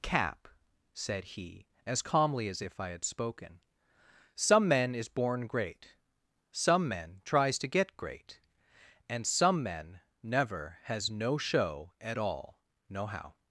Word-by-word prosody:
"Cap," - - 0 0.5
said 100 -3 -4
he, 90 -2 -13 0.2
as 120 0 +1
calmly 145 -8 +2
as 95 -1 -5
if 100 0 -9
I 95 -2 -5
had 85 -1 -5
spoken, 115 -7 -6 0.8
"some 210 -1 +7
men 125 -5 +4
is 115 -1 -4
born 125 -1 -1
great; - - -5 0.6
some 170 0 +4
men 90 -4 -7
tries 140 -3 +4
to 140 - -3
get 190 +7 +1
great; - - -11 0.7
and 120 -1 -4
some 175 - +5
men 85 -3 -8 0.2
never 110 - -1
has 110 -2 -1
no 115 +6 -1
show 110 - 0
at 115 +1 -5
all, 110 -1 -4 0.3
nohow. - - -7
115 Hz, 140 wpm, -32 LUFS, 95-140 Hz, 0.8 s, some